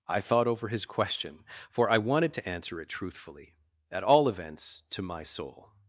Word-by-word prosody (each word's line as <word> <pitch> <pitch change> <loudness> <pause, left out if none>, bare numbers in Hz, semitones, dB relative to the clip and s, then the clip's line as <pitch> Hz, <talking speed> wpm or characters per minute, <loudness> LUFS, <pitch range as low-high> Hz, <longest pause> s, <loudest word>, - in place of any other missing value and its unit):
I 105 - 0
thought 120 +4 +3
over 115 -1 -1
his 110 -3 -2
question, - - -3 0.2
for 120 0 +2
I 115 - +7
wanted 150 +9 +2
to 100 - -4
answer 85 -2 -6
it - - -15
truthfully, 85 - -11 0.4
at - - -4
all 145 0 +8
events 80 -5 -5
to 100 - -3
my 85 -4 -8
soul. 95 +5 -6
110 Hz, 185 wpm, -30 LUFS, 90-120 Hz, 0.4 s, all